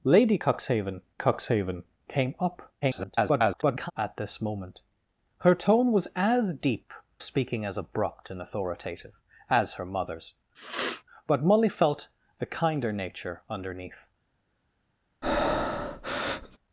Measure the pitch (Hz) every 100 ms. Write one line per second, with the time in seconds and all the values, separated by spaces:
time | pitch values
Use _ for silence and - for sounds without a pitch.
0 | 131 180 240 208 - - - 117 98 95
1 | _ _ 127 - - 110 92 90 - _
2 | - 143 127 - 180 - - _ 135 -
3 | - - 104 139 110 92 147 139 - -
4 | 107 - 104 - 107 104 92 - _ _
5 | _ _ _ _ 180 180 - 226 254 208
6 | - 185 202 247 208 147 143 110 _ -
7 | _ _ - 139 123 113 104 95 87 113
8 | 98 - - 92 87 107 92 85 92 87
9 | - _ _ - - 123 104 - 92 95
10 | 87 82 - _ _ - - - - -
11 | _ - - 139 160 214 226 - 156 147
12 | - _ _ _ - - 165 151 120 104
13 | 92 - 92 87 _ 104 92 92 90 -
14 | - _ _ _ _ _ _ _ _ _
15 | _ _ - 302 - - - - - -
16 | - - - - - - _